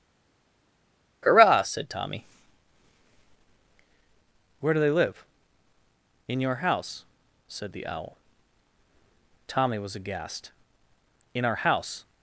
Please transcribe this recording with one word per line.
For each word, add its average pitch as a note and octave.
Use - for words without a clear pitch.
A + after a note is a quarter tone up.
''Hurrah!" E3+
said -
Tommy. G2
"Where D#3
do D#3
they D3
live?" D3
"In B2+
your C3
house," C3+
said G2
the -
Owl. E2+
Tommy B2+
was G2+
aghast. F#2
"In B2
our A2+
house!" -